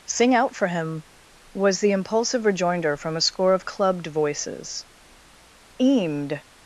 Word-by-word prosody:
"Sing 240 +2 +3
out 250 +3 +3
for 200 - 0
him!" 160 -3 -5 0.5
was 195 -2 +2
the 205 -1 +3
impulsive 220 +4 0
rejoinder 175 -6 +1
from 160 +2 -6
a 165 - +4
score 190 0 +3
of 185 - 0
clubbed 185 -4 -1
voices. 150 -2 -4 0.9
"Eamed!" 155 - +1
185 Hz, 135 wpm, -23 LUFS, 160-210 Hz, 0.9 s, a